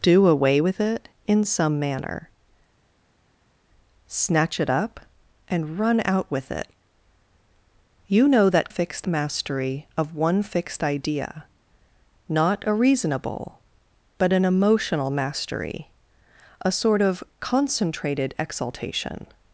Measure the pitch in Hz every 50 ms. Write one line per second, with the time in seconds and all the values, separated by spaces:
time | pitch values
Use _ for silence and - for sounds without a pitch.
0 | - 175 170 190 196 180 160 139 139 135 139 143 156 185 190 - 208 214 226 226
1 | _ - _ _ _ - 208 214 208 - - - 165 156 151 147 147 143 135 135
2 | - - - - - - _ _ _ _ _ _ _ _ _ _ _ _ _ _
3 | _ _ _ _ _ _ _ _ _ _ _ _ _ _ _ _ _ _ _ _
4 | _ _ - - - - 170 156 160 165 - - 156 - 127 143 202 233 _ -
5 | - _ _ _ _ _ _ _ _ _ 185 170 156 151 160 190 214 226 233 226
6 | - - 190 190 - _ - 131 - - - - - _ _ _ _ _ _ _
7 | _ _ _ _ _ _ _ _ _ _ _ _ _ _ _ _ _ _ _ _
8 | _ _ 196 214 262 294 269 226 202 190 185 165 - - - - 175 - - -
9 | - 185 170 147 147 147 - - - - 139 135 131 135 131 139 - _ _ -
10 | 156 151 165 147 156 165 180 202 208 - - 175 170 - - - 170 147 143 143
11 | - 156 151 143 - - - 156 - _ _ _ _ _ _ _ _ _ _ _
12 | _ _ _ _ _ - 156 156 160 175 202 - - 214 208 214 247 262 277 247
13 | - 160 139 131 - - - - - - - _ _ _ _ _ _ _ _ _
14 | _ _ _ _ 180 180 190 185 185 185 185 190 196 208 220 214 - - - 151
15 | 135 135 139 143 131 139 147 - - - 117 107 82 - - - 156 _ _ _
16 | _ _ _ _ _ _ _ - - - - _ - 185 - - - 226 214 202
17 | 202 196 185 180 - _ _ _ - - 247 262 285 269 - - 202 165 160 -
18 | - 147 143 143 135 135 - - 160 - - - 123 120 - - - 90 - -
19 | - - - - - - _ _ _ _